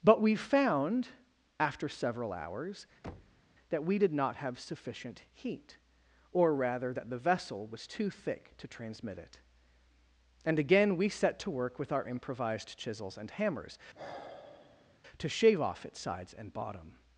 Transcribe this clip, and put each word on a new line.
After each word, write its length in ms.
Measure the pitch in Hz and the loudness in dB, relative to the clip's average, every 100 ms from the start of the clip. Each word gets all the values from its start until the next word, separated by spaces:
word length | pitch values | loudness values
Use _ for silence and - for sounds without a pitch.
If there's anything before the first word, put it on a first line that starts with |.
But 180 | 185 220 | 10 8
we 140 | 214 | 8
found, 720 | 214 - 277 269 147 147 247 240 - _ _ _ - | 4 4 4 6 4 2 0 -4 -10 _ _ _ -2
after 280 | 151 - 147 | -2 0 -6
several 460 | - 131 117 113 | -2 -2 -2 -4
hours, 540 | 87 80 101 175 202 - - - - - _ _ _ _ | -4 -6 -6 -8 -10 -16 -14 -14 -14 -20 _ _ _ _
that 160 | 160 | -2
we 140 | 165 202 | 2 4
did 140 | 190 | 4
not 240 | 147 131 120 | 4 0 -2
have 220 | 139 123 | -6 -8
sufficient 680 | - 160 - 110 123 98 - | -12 -10 -10 -10 -12 -14 -20
heat 440 | - 247 175 - - _ _ _ _ _ | -12 -8 -8 -12 -20 _ _ _ _ _
or 240 | 180 165 | 4 4
rather 380 | 143 123 123 127 | 4 0 0 -4
that 180 | 127 110 | -4 -6
the 100 | 123 | -2
vessel 500 | 147 180 - 101 110 | 2 2 0 -8 -8
was 180 | 110 - | -12 -12
too 240 | - 208 | -4 -4
thick 420 | - - 117 - - | -4 -8 -8 -10 -20
to 100 | - | -18
transmit 500 | - 110 110 110 90 | -12 -12 -10 -10 -10
it. 240 | - - _ _ _ _ _ _ _ _ _ _ | -14 -20 _ _ _ _ _ _ _ _ _ _
And 140 | 160 156 | 0 0
again 380 | 139 190 208 170 | 6 6 6 4
we 120 | 202 | 0
set 300 | - 180 - | 2 0 0
to 100 | 208 | -4
work 280 | 135 123 - | -2 -4 -4
with 140 | 143 | -2
our 160 | 139 117 | -2 -2
improvised 680 | 123 - 127 117 110 - - | -8 -6 -4 -2 -4 -8 -10
chisels 400 | 127 101 98 98 | -8 -8 -10 -10
and 140 | 110 | -12
hammers, 480 | - 208 131 - - - - - - - - - - - - - _ - - | -4 -4 -4 -10 -18 -20 -16 -14 -12 -14 -16 -18 -20 -20 -20 -20 _ -20 -8
to 100 | 156 | -6
shave 320 | - 226 196 | 4 6 6
off 240 | 110 87 | 0 -2
its 160 | - - | -12 -10
sides 340 | - 90 92 | -6 -6 -8
and 180 | - 104 | -14 -10
bottom. 460 | 107 110 98 80 - _ | -8 -8 -10 -16 -20 _